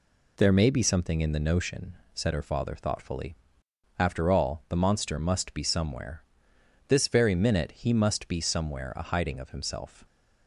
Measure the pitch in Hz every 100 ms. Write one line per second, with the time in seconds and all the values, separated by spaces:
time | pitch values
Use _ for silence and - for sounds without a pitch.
0 | _ _ _ - 101 95 117 139 95 95
1 | 85 80 78 76 76 87 - - 90 87
2 | _ - 87 73 - 71 65 - - -
3 | - 65 - - _ _ _ _ _ -
4 | 90 - 82 95 67 76 _ 87 92 104
5 | - 78 82 90 - 73 71 87 80 62
6 | 53 80 _ _ _ _ _ _ _ 135
7 | - 120 117 87 113 98 - - 117 117
8 | 104 - - 87 - 85 78 69 65 -
9 | - 87 82 65 65 69 - 50 - -
10 | - _ _ _